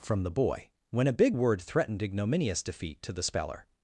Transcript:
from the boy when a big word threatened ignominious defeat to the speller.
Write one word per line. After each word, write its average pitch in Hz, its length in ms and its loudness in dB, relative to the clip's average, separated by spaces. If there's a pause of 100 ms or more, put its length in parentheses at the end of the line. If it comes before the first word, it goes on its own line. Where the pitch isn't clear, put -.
from 98 200 0
the 90 80 -2
boy 87 380 0 (220)
when 123 160 2
a 135 60 4
big 214 240 4
word 120 280 2
threatened 110 420 -2
ignominious 104 600 -2
defeat 85 380 -8
to - 120 -10
the 87 100 -6
speller. - 440 -4 (160)